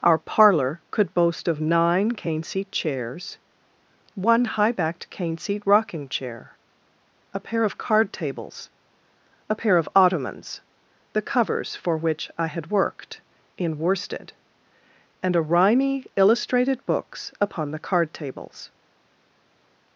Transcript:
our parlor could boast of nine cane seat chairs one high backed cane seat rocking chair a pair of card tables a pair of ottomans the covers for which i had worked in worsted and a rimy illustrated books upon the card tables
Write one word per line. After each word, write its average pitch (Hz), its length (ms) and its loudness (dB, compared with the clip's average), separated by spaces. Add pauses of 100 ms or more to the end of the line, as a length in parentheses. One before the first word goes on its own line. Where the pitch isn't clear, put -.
our 165 140 4
parlor 165 720 4
could 196 240 0
boast 170 340 2
of 151 140 0
nine 170 520 2
cane 165 280 -4
seat 190 300 -6
chairs 135 680 -6 (800)
one 226 300 2
high 208 260 0
backed 165 400 -4
cane 165 260 -4
seat 208 260 -4
rocking 196 460 2
chair - 480 -8 (760)
a 202 40 -2
pair 226 240 -2
of 214 140 -2
card 220 340 2
tables 135 600 -8 (760)
a 214 60 -2
pair 214 240 2
of 160 180 2
ottomans 180 680 -2 (500)
the 214 80 0
covers 208 560 -2
for 165 220 -2
which 160 400 -2
i 165 100 -2
had 160 240 -6
worked - 480 -2 (380)
in 160 200 -2
worsted - 540 -4 (880)
and 180 140 0
a 165 60 4
rimy 233 640 2 (100)
illustrated 247 720 2
books - 560 -4
upon 156 300 -2
the 151 80 -8
card 170 340 0
tables - 560 -12 (1300)